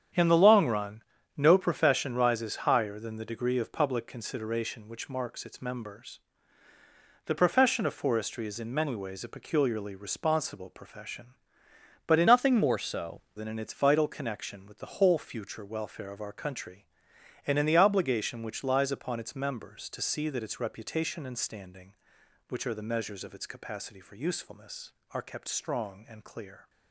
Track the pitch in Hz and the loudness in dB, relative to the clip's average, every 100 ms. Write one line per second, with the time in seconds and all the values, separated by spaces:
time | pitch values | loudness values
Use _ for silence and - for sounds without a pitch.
0 | _ - 170 165 196 214 147 107 101 110 | _ 2 6 8 10 10 6 0 -2 -10
1 | _ _ _ - 147 185 180 151 151 131 | _ _ _ 4 8 8 4 4 4 4
2 | 139 123 123 117 110 - - 131 107 104 | -2 2 2 2 -4 -2 2 2 2 -6
3 | 113 110 110 113 123 127 113 - 143 123 | -8 -8 -8 -2 0 0 -2 0 0 0
4 | - 123 - 120 110 117 110 - 107 113 | -4 -10 -8 -6 -2 -2 -4 -8 -14 -12
5 | - 131 123 - 117 - 127 123 104 101 | -6 -4 -6 -8 -14 -8 -6 -6 -8 -12
6 | - - _ _ _ _ - - - _ | -18 -20 _ _ _ _ -20 -20 -20 _
7 | _ _ - 151 180 - 262 - 165 - | _ _ -6 2 4 6 4 2 -4 -2
8 | 139 113 - - 110 104 113 139 156 113 | 0 0 -2 -6 -6 -6 -4 -2 -2 -4
9 | 95 95 117 127 - 156 135 110 101 98 | -6 -8 -12 -12 -2 2 2 0 -4 -10
10 | 101 - 160 156 - 95 92 - 98 104 | -10 -4 0 0 -2 -10 -14 -14 -18 -14
11 | 107 - 120 _ _ _ _ - - _ | -12 -14 -16 _ _ _ _ -20 -20 _
12 | - 160 175 247 269 247 147 110 - 98 | 4 6 8 8 6 4 4 0 -2 -6
13 | 85 90 _ 104 110 110 107 - 139 151 | -6 -10 _ -10 -6 -6 -8 2 4 4
14 | 151 - 127 104 - 98 101 104 - - | 2 -2 -6 -6 -10 -14 -18 -14 -14 4
15 | 190 165 - 117 101 - 101 107 107 - | 4 4 -2 -8 -8 -12 -8 -6 -6 -8
16 | 98 98 104 - 147 135 - 95 _ _ | -10 -8 -10 -6 -6 -6 -12 -16 _ _
17 | _ - - - - 143 151 165 202 196 | _ -20 -20 -8 0 2 6 6 6 4
18 | 135 117 - 117 113 - 131 135 139 139 | 2 0 -2 -6 -8 -4 0 2 2 -2
19 | - 117 113 131 139 123 98 104 - - | -4 -6 -6 -6 -6 -6 -10 -14 -14 -8
20 | - - 151 131 110 - 117 - 107 160 | -6 -4 -4 -4 -6 -4 -6 -6 -6 -4
21 | 165 - 135 120 - 110 92 92 92 _ | -4 -6 -8 -6 -6 -8 -12 -16 -20 _
22 | _ _ _ _ _ 123 127 107 107 117 | _ _ _ _ _ -6 -4 -4 -2 -2
23 | 110 101 98 98 - - - 104 - 98 | -2 -8 -12 -12 -12 -12 -10 -8 -10 -14
24 | - 104 156 170 - 104 107 - - _ | -18 -4 -4 -4 -10 -18 -16 -16 -16 _
25 | _ 127 - - - - - 131 104 98 | _ -10 -8 -12 -8 -8 -4 -2 -4 -8
26 | 110 110 - - 95 95 - _ _ | -18 -18 -12 -12 -12 -16 -20 _ _